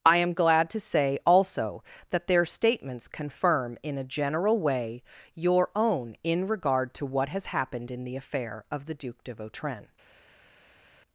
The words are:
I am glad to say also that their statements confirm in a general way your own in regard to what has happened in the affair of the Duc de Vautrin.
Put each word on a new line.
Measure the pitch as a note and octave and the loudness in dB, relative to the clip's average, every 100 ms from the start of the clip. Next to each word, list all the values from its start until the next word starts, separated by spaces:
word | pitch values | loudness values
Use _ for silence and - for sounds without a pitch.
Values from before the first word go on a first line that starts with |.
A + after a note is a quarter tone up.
I | E3+ F3 | 6 6
am | F3 | 2
glad | E3+ E3 D#3+ E3 | 4 6 6 4
to | A3 | -2
say | - D#3+ C#3 C#3 - | 0 2 2 2 6
also | F#3 F#3 - A2 F2+ - - - | 6 6 -2 -4 -6 -16 -20 -6
that | F3+ | -6
their | - F3+ | 2 2
statements | E3+ - A3+ B3 C3+ B2 - | 2 2 0 0 -6 -10 -10
confirm | - D3 - F3+ D3+ B2 A#2+ | -8 -10 0 2 2 -2 -8
in | D3+ C#3 | -6 -6
a | |
general | C3 - C#3+ D#3+ G3+ A3 | -6 -2 -2 0 0 2
way | D#3 B2+ A#2 A#2+ - - - | 0 0 -4 -8 -16 -20 -20
your | - F3 F3+ F3+ | -4 2 2 2
own | G#3 A3+ D#3 A#2 G#2 | 0 0 0 -4 -6
in | E3 E3+ F#3+ | -2 -2 -2
regard | G#3+ D3 C3 C3 | -2 0 0 -2
to | - | -6
what | C#3 C3+ C#3 | -4 -2 -2
has | F#3 - | -4 -4
happened | E3 C3 A#2+ A#2+ | -4 -4 -6 -8
in | B2+ | -8
the | B2+ | -8
affair | B2+ - C3+ A#2 A2 - | -8 -6 -6 -6 -10 -8
of | D3 C#3+ | -8 -8
the | |
Duc | D3 B2+ A#2+ | -8 -8 -10
de | - | -14
Vautrin. | A2+ A2 - D3+ A2+ - _ _ _ _ _ _ _ _ _ _ _ _ | -12 -12 -8 -8 -8 -14 _ _ _ _ _ _ _ _ _ _ _ _